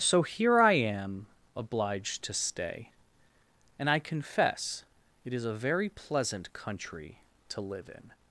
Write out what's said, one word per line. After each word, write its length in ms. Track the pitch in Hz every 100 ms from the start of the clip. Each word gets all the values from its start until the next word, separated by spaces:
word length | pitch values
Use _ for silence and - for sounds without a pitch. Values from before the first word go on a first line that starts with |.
So 220 | - 180
here 360 | 160 - 233 233
I 140 | 226
am 540 | 175 110 101 98 98 107 _ _
obliged 680 | - 113 117 101 101 101 -
to 100 | -
stay, 540 | 98 - - 85 - - _ _ _ _ _ _ _ _ -
and 100 | 143
I 120 | 156
confess 840 | - 156 - - 170 - - - - _ _ _
it 100 | 123
is 120 | 123
a 80 | 117
very 360 | 110 127 175 208
pleasant 640 | - - 147 120 101 87
country 680 | - - 104 - 82 76 - _ _ _
to 120 | -
live 260 | 98 98 -
in." 240 | - - - _